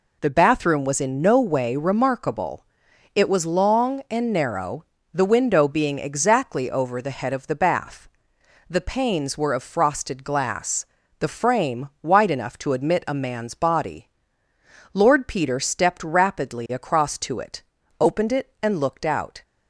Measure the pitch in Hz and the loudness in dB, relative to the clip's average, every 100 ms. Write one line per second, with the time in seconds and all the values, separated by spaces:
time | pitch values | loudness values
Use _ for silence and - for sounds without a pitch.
0 | _ _ 151 151 190 247 175 151 135 139 | _ _ -2 4 4 4 2 0 0 -2
1 | 135 135 175 254 226 147 120 135 165 208 | -2 0 4 4 4 0 0 -2 0 2
2 | 269 240 - 107 82 69 _ _ _ _ | 0 0 -4 -4 -8 -10 _ _ _ _
3 | _ - 202 190 160 175 202 220 254 269 | _ 0 2 2 0 2 2 2 0 -4
4 | - 233 240 190 135 95 92 135 _ _ | -6 -4 0 0 0 -4 -6 -10 _ _
5 | _ 160 190 233 254 180 147 156 147 139 | _ -2 2 4 4 4 4 2 -2 -4
6 | 143 143 175 233 269 151 131 135 127 123 | -6 -2 2 2 0 -6 -4 -2 -4 -4
7 | 127 123 131 131 - 147 180 131 - - | -8 -6 -6 -6 -6 0 0 0 -4 -20
8 | - _ _ _ _ _ _ 175 - 254 | -20 _ _ _ _ _ _ -4 -2 -2
9 | 254 170 139 - 147 131 - - 151 135 | 0 -2 -4 -4 -2 -2 -4 0 0 0
10 | - 131 135 143 123 98 - - - _ | -8 -10 -4 -2 -2 -6 -6 -8 -8 _
11 | _ _ 156 - 226 247 135 120 139 _ | _ _ -8 0 0 2 0 -4 -10 _
12 | 151 196 214 135 104 - 147 127 147 175 | 2 4 4 0 -4 -6 -4 -2 0 -2
13 | - 143 131 120 117 - 165 165 123 73 | -2 -6 -6 -8 -10 -2 0 0 -2 -12
14 | _ _ _ _ _ _ _ - - 190 | _ _ _ _ _ _ _ -20 -10 4
15 | 214 285 254 202 143 127 - - 180 - | 6 6 2 -4 -2 -2 -4 0 0 0
16 | 165 175 190 - 139 120 117 127 - 160 | -2 2 2 0 -8 -8 -8 -8 0 0
17 | 147 - - 113 - - _ _ _ _ | 0 -4 -8 -8 -8 -16 _ _ _ _
18 | 165 185 220 262 - _ 214 185 135 _ | 0 2 -2 -2 -4 _ -2 0 -2 _
19 | 160 135 85 - _ _ | -2 -2 -4 -14 _ _